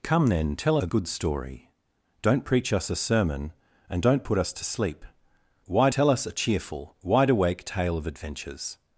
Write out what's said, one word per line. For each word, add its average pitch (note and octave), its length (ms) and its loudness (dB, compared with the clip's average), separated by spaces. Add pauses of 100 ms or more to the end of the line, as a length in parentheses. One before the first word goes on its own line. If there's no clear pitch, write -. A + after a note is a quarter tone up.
Come, D#3+ 240 2
then, D#2+ 280 2
tell D#3 240 2
a F#2+ 80 0
good F2 220 0
story. C#2 640 -6 (520)
Don't A#2 220 4
preach B2+ 280 0
us F#2+ 180 -2
a E2+ 60 -2
sermon, D#2 560 0 (360)
and F2+ 140 -2
don't B2+ 220 4
put G#2 140 0
us F2+ 160 -2
to - 100 -12
sleep, F#2 400 -6 (600)
wide B2 280 2
tell C#3+ 200 2
us B2 160 0
a F2 60 -8
cheerful, E2 720 -4
wide B2 280 4
awake F#2 340 2
tale F2+ 340 -2
of D#2 100 -6
adventures. D2 680 -12 (200)